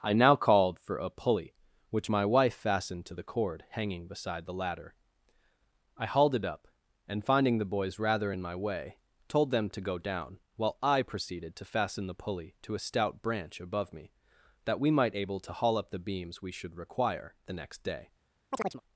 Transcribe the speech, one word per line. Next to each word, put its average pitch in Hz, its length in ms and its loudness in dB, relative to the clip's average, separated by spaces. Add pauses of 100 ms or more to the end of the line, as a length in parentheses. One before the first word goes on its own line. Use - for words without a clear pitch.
I 107 100 2
now 127 220 10
called 98 440 6
for - 180 -6
a 87 140 -4
pulley, 101 420 0 (380)
which 110 180 0
my 104 180 2
wife 123 300 4
fastened 95 520 -2
to - 80 -12
the 87 80 -10
cord 95 480 -4
hanging 95 360 -4
beside 85 380 -8
the 90 80 -8
ladder. 87 420 -6 (1000)
I 120 80 -4
hauled 139 300 4
it 101 100 0
up, 80 240 -6 (400)
and 104 160 -4
finding 135 320 4
the 101 180 -2
boys 95 240 -2
rather 107 320 0
in 92 100 -4
my 87 140 -6
way, 92 440 -6 (300)
told 147 220 2
them 110 200 2
to 101 120 -8
go 92 160 -2
down, 90 400 -6 (180)
while 110 280 -2
I 139 180 4
proceeded 85 540 -8
to - 80 -12
fasten 101 420 -2
the 90 80 -8
pulley 90 480 -8
to 110 140 -6
a 95 40 -4
stout - 440 -2
branch 104 360 -4
above 98 320 -4
me, 78 200 -16 (540)
that 107 140 -2
we 147 120 4
might 123 240 4
able 98 260 -4
to - 140 -10
haul 113 240 2
up 101 140 -4
the 95 80 -6
beams 90 420 -6
we 92 100 -8
should 85 240 -10
require 92 600 -4 (120)
the - 60 -8
next 80 320 -10
day. 76 240 -6 (880)